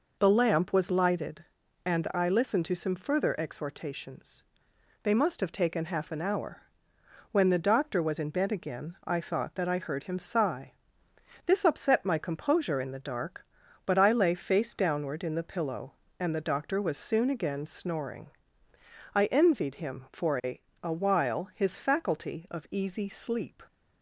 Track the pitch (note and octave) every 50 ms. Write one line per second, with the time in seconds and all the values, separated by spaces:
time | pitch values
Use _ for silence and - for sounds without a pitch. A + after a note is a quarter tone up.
0 | _ _ _ _ G3+ G3 G3+ A3+ B3 A#3 F3 D#3 F3+ - - F#3+ F3+ - F3+ F#3
1 | F3+ F3+ F3+ E3+ D#3 - D#3 - - _ _ _ _ _ _ _ _ F3+ F3 E3
2 | D#3+ - - F3 F3 F3 F#3 A3+ C4 - - F3+ E3 - F#3 - - F#3+ F#3 -
3 | - - C#4+ D4+ A3+ D#3 - - D#3+ - - - D3+ C#3+ - - - D3 C#3 -
4 | - C#3+ C3 - - - - - _ _ _ _ _ _ _ _ _ _ _ _
5 | _ G#3 G#3 A3+ C#4 F4 - - F#3 E3 - - F#3 E3 - E3+ E3 D#3+ F3+ D#3
6 | D3+ - E3 D3 D#3+ G3 G#3 D#3+ A2+ - - - _ _ _ _ _ _ _ _
7 | _ _ - - - _ - G3+ F#3+ F#3 F3+ F3 E3 G3+ G#3+ B3+ D4+ - - F#3
8 | D#3+ D#3+ D#3 E3+ D3+ D3+ C#3+ F3+ F#3+ C#4 A3+ F3+ - D3+ B2 A#2+ C#3 E3 F3 _
9 | - - F3 E3+ D#3+ - F3+ C#3+ B2 C#3 _ - F3+ F3+ F3+ F3+ - - C#3+ C#3
10 | - - F3+ F#3 - - - A#3 G#3+ F#3 C3+ B2+ C#3 C3+ _ _ _ _ _ _
11 | _ _ _ _ _ _ - - _ - F#4 - - E4+ - - - C#4 C4 -
12 | - F#3 E3 D#3 - - D#3+ - - - D4+ F4 D4 - D3 C3+ B2+ C3+ C3 C3+
13 | - D3 B2+ A#2 C3 F3 _ - - _ _ _ _ _ - _ _ - - -
14 | G3 G#3 A#3 A#3+ G3 E3+ F3+ - - - G3 G3 A#3 - - - G3 E3+ D3 D3
15 | D3 C3+ D3 E3 - E3 D#3 D#3+ E3+ - - F#3 D#3 C3+ B2 G#2 A#2+ - _ _
16 | _ _ _ _ F3+ E3+ D#3 D#3+ D#3 - C#3+ C#3+ D3 - F#3+ G3 G3+ F3+ C#3+ -
17 | - - A3 A3 A#3+ C4 C#4 A3 - D3 C#3 C#3+ D3 - - - - F3 E3 D#3+
18 | C#3+ B2 G#2+ - - C#3 _ _ _ _ _ _ _ _ _ _ _ - - -
19 | - - _ G3+ G3+ - - C#4 E4 F4 C#4+ - D#3+ C#3 C#3+ - E3+ C#3 C3+ C3
20 | B2+ - - - F3+ D#3+ C#3+ B2+ - B2+ B2 - _ _ _ _ - E3 E3 E3
21 | G3 G3 G3 F3 C#3+ B2+ A2+ C3+ F#3+ - _ - G#3 F#3 - - - - C4+ E4
22 | - - D#3+ - - D3+ C#3 D#3 E3 - - D#3+ - - - G3+ F#3+ F#3+ F3+ -
23 | G3+ G3 - - - - A#3 A#3+ E3 - _ - - _ _ _ _ _ _ _